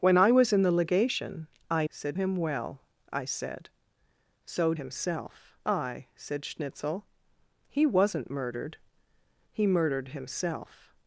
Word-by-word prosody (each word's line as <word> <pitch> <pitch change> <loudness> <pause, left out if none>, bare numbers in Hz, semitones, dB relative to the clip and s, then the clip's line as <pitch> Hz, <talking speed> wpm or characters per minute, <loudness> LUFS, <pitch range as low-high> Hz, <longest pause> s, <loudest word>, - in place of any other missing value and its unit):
"When 185 0 +7
I 190 +5 +9
was 250 -1 +7
in 200 -2 +6
the 180 - +5
legation 175 0 +1 0.2
I 160 -1 +2
said 145 +3 -6
him 190 0 0
well," 150 -5 -3 0.3
I - - -3
said. - - -5 0.8
"So 165 -2 +1
himself 150 +4 -6
I," 125 0 -1
said 145 0 -6
Schnitzel. 150 +6 -5 0.6
"He 300 +2 +3
wasn't 185 - +3
murdered. 135 +2 -5 0.7
He 215 -2 +1
murdered 155 -8 +2
himself. 65 - -6
165 Hz, 125 wpm, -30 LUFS, 145-190 Hz, 0.8 s, I